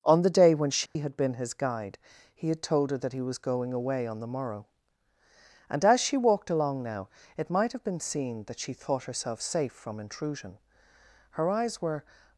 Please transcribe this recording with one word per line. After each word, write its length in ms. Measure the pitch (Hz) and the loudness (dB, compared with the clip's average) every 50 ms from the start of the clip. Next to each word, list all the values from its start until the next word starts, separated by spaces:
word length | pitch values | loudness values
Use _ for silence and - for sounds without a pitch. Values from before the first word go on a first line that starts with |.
| - | 8
On 200 | - 160 170 175 | 6 6 6 6
the 80 | 190 | 4
day 240 | 165 190 180 165 160 | 8 8 8 8 8
when 160 | 147 151 139 | 6 2 0
she 280 | - - - - _ 156 | 0 -2 -4 -4 _ -6
had 160 | 147 147 139 | -6 -4 -2
been 200 | - 139 131 123 | 0 0 0 0
his 180 | 120 127 117 - | -4 -6 -8 -4
guide 440 | - 143 131 120 113 107 98 - _ _ - - - - _ _ | -4 -2 -2 -2 -4 -8 -10 -12 _ _ -20 -20 -20 -20 _ _
he 160 | _ - 160 | _ -2 -2
had 140 | 160 160 - | -2 -2 0
told 260 | - 160 147 143 135 | 2 2 2 2 2
her 80 | 143 | -2
that 160 | 127 139 127 123 | -2 -2 -4 -4
he 80 | 131 | -4
was 160 | 127 127 127 | -4 -4 -6
going 340 | - - 135 127 123 123 127 | -4 -2 -2 -2 0 -2 -2
away 360 | 127 123 123 131 135 131 120 | -4 -2 -2 -2 -2 -2 -2
on 120 | 113 110 110 | -4 -4 -6
the 140 | 113 117 123 | -8 -6 -6
morrow, 320 | 131 135 120 104 104 104 _ _ _ _ _ _ _ _ _ _ _ _ _ _ - - - - - _ _ | -6 -4 -6 -6 -8 -12 _ _ _ _ _ _ _ _ _ _ _ _ _ _ -20 -20 -20 -20 -20 _ _
and 160 | - 147 180 | -2 4 6
as 140 | 202 247 247 | 6 6 6
she 180 | - - - | 4 -2 -2
walked 320 | 269 240 233 208 196 - - | 4 4 4 4 4 2 -2
along 320 | 170 156 151 143 139 135 | 0 2 2 0 0 -4
now 260 | 123 117 107 101 95 - _ - - - - | -6 -6 -6 -6 -8 -8 _ -20 -20 -14 -8
it 140 | - 156 - | -8 -6 -2
might 200 | 170 190 220 240 | 0 0 0 0
have 120 | - 247 _ | -4 -6 _
been 160 | 208 180 160 | -6 -6 -6
seen 460 | - - - 151 135 123 117 110 101 | -6 -6 -4 -4 -4 -4 -6 -8 -10
that 120 | - 120 | -10 -10
she 160 | - - - 127 | -10 -8 -10 -10
thought 300 | - - - 139 127 - | -10 -2 -2 -2 -2 -2
herself 400 | - 123 - - 127 113 - | -6 -8 -6 -6 -6 -6 -6
safe 320 | - - - 170 143 120 - | -8 -4 -2 -2 -2 -2 -6
from 260 | - - 123 107 107 | -10 -12 -10 -10 -10
intrusion. 580 | 107 104 - - 156 151 147 - - 95 95 - _ _ _ _ _ _ _ _ - - - - _ _ | -10 -12 -10 -8 -6 -6 -6 -8 -12 -16 -18 -20 _ _ _ _ _ _ _ _ -20 -20 -20 -20 _ _
Her 180 | - - 160 180 | -4 -2 -2 0
eyes 320 | 202 220 240 233 - - | 0 0 -2 -4 -4 -4
were 240 | 180 165 156 147 - _ - - - _ _ | -4 -4 -4 -6 -8 _ -20 -20 -20 _ _